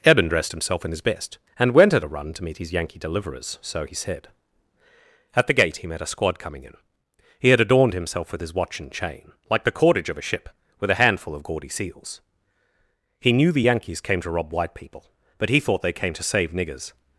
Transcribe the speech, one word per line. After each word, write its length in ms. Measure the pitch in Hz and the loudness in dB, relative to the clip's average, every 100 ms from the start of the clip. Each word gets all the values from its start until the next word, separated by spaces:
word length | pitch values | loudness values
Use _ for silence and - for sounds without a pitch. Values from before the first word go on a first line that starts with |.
Eben 240 | 165 143 82 | 6 4 4
dressed 260 | 82 - | -2 -4
himself 340 | 82 - 90 85 | -6 -4 -4 -4
in 60 | |
his 100 | 80 | -4
best 360 | - - - - _ - | -4 -4 -10 -14 _ 0
and 160 | 123 | 6
went 200 | 127 208 | 8 8
at 120 | 143 | 6
a 40 | 76 | -2
run 260 | 73 73 | -8 -8
to 80 | 78 | -8
meet 160 | 85 78 | -10 -8
his 140 | 85 | -4
Yankee 260 | 87 82 78 | -4 -4 -8
deliverers 600 | 80 92 92 64 - - | -6 -4 -6 -12 -12 -12
so 240 | - 82 | -10 -8
he 100 | 73 | -8
said. 340 | - - 87 - _ _ _ _ _ _ _ _ _ _ | -8 -8 -8 -12 _ _ _ _ _ _ _ _ _ _
At 120 | - - | -2 2
the 60 | |
gate 240 | 123 90 - | 2 2 0
he 100 | 87 | -10
met 140 | 80 | -8
a 60 | 80 | -8
squad 320 | - 95 87 | -2 -2 -2
coming 240 | - 71 | -10 -14
in. 100 | 62 - _ _ _ _ _ _ | -20 -20 _ _ _ _ _ _
He 100 | 127 | 4
had 120 | 123 | 4
adorned 320 | 107 131 127 | 6 6 4
himself 380 | 90 85 - 82 | 2 -6 -6 -6
with 100 | 85 | -8
his 140 | 82 | -6
watch 240 | 87 85 - | -4 -4 -8
and 120 | 71 | -12
chain, 400 | - 90 71 - _ _ | -8 -8 -10 -20 _ _
like 140 | 110 | -2
the 80 | - | 0
cordage 380 | - 160 104 - | 4 4 4 -2
of 80 | 78 | -8
a 60 | |
ship, 260 | - 87 - _ _ _ | -6 -8 -8 _ _ _
with 100 | 101 | -2
a 60 | |
handful 400 | 92 120 95 - | 4 4 2 -6
of 80 | 73 | -12
gaudy 260 | 73 80 - | -8 -8 -8
seals. 520 | - 98 - - - _ _ _ _ _ _ _ _ _ _ | -8 -8 -10 -18 -18 _ _ _ _ _ _ _ _ _ _
He 140 | 127 | 2
knew 180 | 120 165 | 4 4
the 100 | 147 | 4
Yankees 420 | 120 117 - 82 | 2 2 -4 -10
came 200 | - 95 | -4 -4
to 100 | 85 | -2
rob 220 | 85 78 | -4 -4
white 220 | 85 85 | -4 -4
people, 320 | - - - _ _ _ _ | -8 -18 -20 _ _ _ _
but 100 | 107 | 0
he 100 | 147 | 2
thought 240 | 139 95 | 2 0
they 100 | 90 | 0
came 200 | - 92 | -2 -6
to 100 | 80 | -4
save 280 | - 104 85 | -2 -2 0
niggers. 420 | 87 82 67 - _ _ | -4 -6 -8 -16 _ _